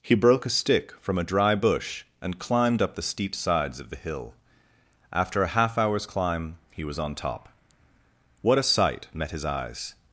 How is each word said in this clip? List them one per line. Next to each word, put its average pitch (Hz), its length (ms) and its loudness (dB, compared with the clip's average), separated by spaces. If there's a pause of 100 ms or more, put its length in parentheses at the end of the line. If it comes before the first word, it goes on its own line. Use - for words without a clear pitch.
He 123 120 4
broke 120 320 6
a 113 80 -2
stick - 440 0
from 92 200 -2
a 87 40 -2
dry 101 300 2
bush 98 520 0 (160)
and 90 180 -6
climbed 120 420 0
up 95 140 0
the - 120 -6
steep - 280 -4
sides 73 440 0
of 60 120 -14
the - 40 -10
hill. 71 400 -10 (760)
After 92 320 0
a 87 100 0
half 113 240 2
hour's 107 300 0
climb 82 520 -2 (140)
he 80 140 -8
was 73 140 -6
on 73 160 -4
top. 62 340 -6 (920)
What 127 180 4
a 135 40 -2
sight - 500 0
met 80 180 -4
his 76 120 -8
eyes! 65 520 -6 (180)